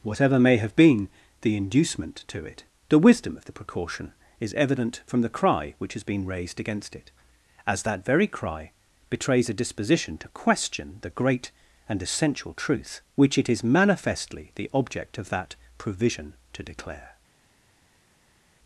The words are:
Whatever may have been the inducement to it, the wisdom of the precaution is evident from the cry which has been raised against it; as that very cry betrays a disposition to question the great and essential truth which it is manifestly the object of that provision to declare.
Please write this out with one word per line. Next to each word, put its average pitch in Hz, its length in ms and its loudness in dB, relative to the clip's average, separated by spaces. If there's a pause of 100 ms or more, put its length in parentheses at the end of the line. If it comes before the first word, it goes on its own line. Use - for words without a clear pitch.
Whatever 131 360 4
may 123 180 8
have 107 180 -2
been 135 340 8 (320)
the 107 140 2
inducement 101 720 0
to - 160 -10
it, - 220 -16 (240)
the 151 80 6
wisdom 156 400 6
of - 80 -20
the - 60 -16
precaution - 640 -10 (260)
is 110 160 -6
evident 127 500 -2
from 127 160 0
the 117 80 0
cry 90 480 0
which 104 160 -8
has 107 100 -10
been 101 220 -4
raised 92 340 -8
against 107 360 -8
it; - 160 -20 (560)
as 98 160 -2
that 101 200 -4
very 160 220 2
cry 80 460 -10 (400)
betrays 123 360 0
a 117 60 -6
disposition 110 640 -2
to - 120 -16
question - 720 -4
the - 100 -10
great - 400 -2 (360)
and 101 140 -4
essential 107 540 -4
truth - 460 -6 (120)
which 139 240 4
it 135 100 2
is 117 160 0
manifestly 127 920 0
the - 180 -8
object - 460 -4
of 98 100 -10
that 92 260 -6 (220)
provision 95 580 -4 (160)
to - 120 -14
declare. - 540 -16 (1500)